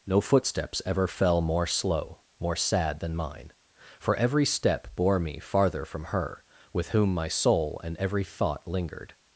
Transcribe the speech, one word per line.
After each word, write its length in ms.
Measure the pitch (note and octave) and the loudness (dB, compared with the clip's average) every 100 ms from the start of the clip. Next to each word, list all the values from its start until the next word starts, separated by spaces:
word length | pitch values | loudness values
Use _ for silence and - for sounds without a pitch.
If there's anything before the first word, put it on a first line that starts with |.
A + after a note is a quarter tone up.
No 140 | - G2 | 4 2
footsteps 640 | - C3+ - - - - | 6 2 2 -6 -6 -6
ever 220 | - F#2+ F#2 | -2 0 0
fell 340 | - F#2 E2+ | 2 4 4
more 260 | D#2+ E2+ E2+ | 2 0 0
slow, 540 | - F#2+ D#2+ - - _ _ | -2 0 -2 -4 -14 _ _
more 160 | E2+ | -4
sad 460 | E2 - G2 D#2+ D2 | -2 0 0 0 -2
than 160 | E2+ E2 | -4 -4
mine; 360 | D2+ A1 - _ _ _ - - | -4 -8 -18 _ _ _ -20 -6
for 160 | - - | -2 2
every 300 | A#2+ D3 C#3+ | 2 2 2
step 420 | - G#2 E2 - - | 2 0 0 -4 0
bore 240 | F#2 F#2+ | 2 2
me 180 | E2 C#2 | 0 -6
farther 460 | - G2 F#2+ D2+ | -2 2 2 0
from 220 | - D#2+ D#2+ | -8 -10 -4
her, 380 | G2 D#2 - _ _ _ | -2 -2 -8 _ _ _
with 180 | F2+ - | -4 0
whom 240 | A2 G2+ | 2 2
my 140 | F2 D#2+ | 0 -2
soul 520 | - B2+ F#2 D2+ - | 0 2 2 0 -4
and 120 | E2+ - | -8 -2
every 260 | F#2+ G2+ | -2 -2
thought 440 | F#2+ - F2+ D2 - | -4 -2 -2 -2 -4
lingered. 480 | F2+ E2+ - - - _ | -4 -4 -8 -16 -20 _